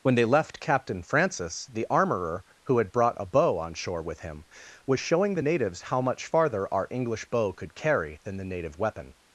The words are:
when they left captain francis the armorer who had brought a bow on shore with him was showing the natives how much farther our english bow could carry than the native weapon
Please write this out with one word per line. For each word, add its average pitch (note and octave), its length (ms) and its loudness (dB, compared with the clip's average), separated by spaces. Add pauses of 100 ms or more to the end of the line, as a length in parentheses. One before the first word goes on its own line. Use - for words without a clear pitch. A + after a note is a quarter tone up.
when B2+ 120 4
they A#2+ 100 6
left C#3+ 340 2
captain A#2 440 -2
francis C#3+ 640 -2
the A2 200 -4
armorer G2+ 560 0 (200)
who B2 160 4
had G2+ 120 0
brought A#2 300 2
a G2 60 -6
bow C3+ 320 2
on E2 160 -6
shore E2+ 260 -4
with D#2+ 200 -8
him D2+ 240 -12 (420)
was C3 120 2
showing F#3+ 380 2
the E3 60 0
natives C3+ 420 0
how B2+ 180 0
much B2+ 280 -2
farther C#3+ 420 2
our - 220 0
english A#2 400 -4
bow A2 240 0
could - 200 -12
carry F2+ 500 -2
than G2 120 -8
the F#2+ 80 -8
native E2+ 340 -8
weapon E2+ 360 -4 (220)